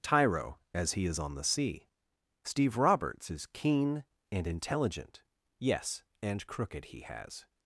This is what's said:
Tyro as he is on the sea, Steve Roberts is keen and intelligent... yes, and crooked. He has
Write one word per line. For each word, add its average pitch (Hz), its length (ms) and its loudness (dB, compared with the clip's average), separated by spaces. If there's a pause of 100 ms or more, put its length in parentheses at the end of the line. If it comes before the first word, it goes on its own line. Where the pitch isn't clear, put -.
Tyro 127 580 4 (140)
as 87 200 0
he 98 120 0
is 82 140 0
on 73 160 -4
the 71 80 -8
sea, 104 440 -2 (560)
Steve 135 340 2
Roberts 131 520 2
is 78 160 -6
keen 143 580 0 (280)
and 90 160 0
intelligent... 85 760 -2 (360)
yes, - 440 -2 (160)
and 101 280 -2
crooked. - 380 -6
He - 160 -14
has - 440 -12 (200)